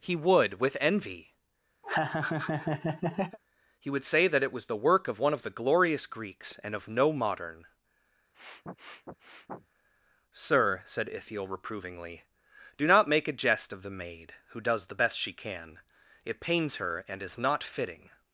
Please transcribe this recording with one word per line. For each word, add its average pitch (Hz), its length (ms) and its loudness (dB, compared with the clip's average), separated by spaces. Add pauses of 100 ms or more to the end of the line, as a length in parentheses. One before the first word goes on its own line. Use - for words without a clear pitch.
"He 180 120 -2
would, 147 440 4
with 131 200 2
envy. 131 560 0 (2500)
He 143 80 -6
would 139 160 -2
say 170 220 4
that 143 160 4
it 131 100 -2
was 117 120 -8
the 110 120 -2
work 165 300 4
of 104 120 -4
one 147 140 2
of 127 80 -6
the 107 80 -6
glorious 151 560 4
Greeks, - 580 -12
and 107 100 -4
of 101 140 -8
no 127 240 4
modern." 87 540 -4 (2750)
"Sir," 104 540 2
said 107 240 -6
Ithiel 101 360 -8
reprovingly, 90 760 -10 (540)
"do 147 80 0
not 185 240 6
make 151 180 4
a 147 60 -4
jest 117 400 0
of 95 80 -14
the 98 80 -10
maid, 87 460 -12 (120)
who 117 140 -12
does 113 240 0
the - 80 -14
best 113 240 0
she 95 160 -4
can; 82 460 -12 (440)
it - 160 -6
pains 165 360 -2
her 90 320 -4
and, 98 140 -8
is 92 140 -10
not 139 260 0
fitting." - 480 -8 (240)